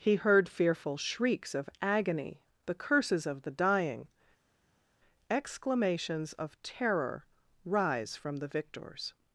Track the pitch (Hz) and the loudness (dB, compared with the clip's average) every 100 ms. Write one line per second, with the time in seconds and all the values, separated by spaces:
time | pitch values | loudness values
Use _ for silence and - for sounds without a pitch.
0 | 214 202 214 196 180 - 170 160 151 143 | 4 4 6 6 4 2 2 2 -2 -4
1 | - - 247 214 - 139 139 - 196 208 | -6 0 0 0 -2 -6 -6 -4 0 0
2 | 185 160 135 - _ _ - 175 - 285 | 0 -2 -4 -12 _ _ -8 -8 2 2
3 | - 180 156 139 151 139 185 196 165 117 | 4 0 0 -6 -8 0 2 4 0 -4
4 | 131 _ _ _ _ _ _ _ _ _ | -12 _ _ _ _ _ _ _ _ _
5 | _ _ _ 247 - - 269 254 196 170 | _ _ _ -2 -2 -6 -2 2 2 0
6 | - 160 160 - 156 - - - 240 185 | -2 -4 -4 -6 -8 -8 -16 -4 0 2
7 | 127 - - _ _ _ 175 208 180 127 | 0 -6 -14 _ _ _ -2 0 2 0
8 | 107 - 147 143 143 151 - - - - | -4 -8 -6 -6 -4 -4 -6 -12 -14 -10
9 | - _ _ | -12 _ _